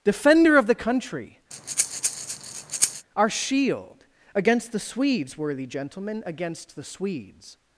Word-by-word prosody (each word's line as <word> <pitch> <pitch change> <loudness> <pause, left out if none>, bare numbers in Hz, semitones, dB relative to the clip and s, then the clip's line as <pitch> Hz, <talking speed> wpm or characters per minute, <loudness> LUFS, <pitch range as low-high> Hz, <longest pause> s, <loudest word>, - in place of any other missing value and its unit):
"Defender 300 +9 +7
of 275 - +7
the 240 - +3
country! 245 +2 -5 1.8
Our 210 +2 +4
shield! 270 +5 -2 0.3
Against 230 +3 +2
the 210 - -4
Swedes, 220 - -2
worthy 145 -4 -6
gentlemen, 190 - -9
against 170 -1 -9
the 145 - -13
Swedes!" 180 - -10
205 Hz, 110 wpm, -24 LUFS, 160-245 Hz, 1.8 s, Defender